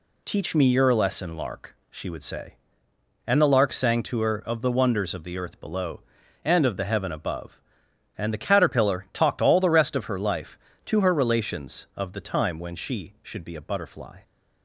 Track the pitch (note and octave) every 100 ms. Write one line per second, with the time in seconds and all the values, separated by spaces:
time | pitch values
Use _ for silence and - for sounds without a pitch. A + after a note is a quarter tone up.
0 | _ _ - G3+ - D#3+ C3+ B2 C3 A#2
1 | F#2+ - F2+ E2 C2+ A1+ - _ _ -
2 | F#2+ E2 - D#2 - _ _ _ _ _
3 | _ _ - C3+ D3 C3+ C#3 - A#2+ A#2
4 | A2+ A#2 A2 G#2+ - A#2 B2 B2 B2+ A2
5 | F#2 F#2 D#2+ F2+ F2 - - F#2 F2+ D2
6 | _ _ _ _ - F3 C3 F#2+ F#2+ G#2+
7 | F#2+ D#2+ F2+ C2+ - _ _ _ _ _
8 | _ - G#2+ G#2+ - G3+ E3+ B2+ G#2 F#2
9 | - - D#3 - A#2 F3 F3+ D#3+ D3 C3
10 | - F#2+ G#2 E2+ D2+ - _ _ - G#3+
11 | F#3+ E3 A#2+ A#2 G#2+ E2+ C#2 - - -
12 | F#2+ F#2+ - D#3+ G#2 D#2+ F2 E2+ - A#2+
13 | E2 _ - G2+ E2+ D#2+ - G2 D#2+ -
14 | B1 F#2 _ _ _ _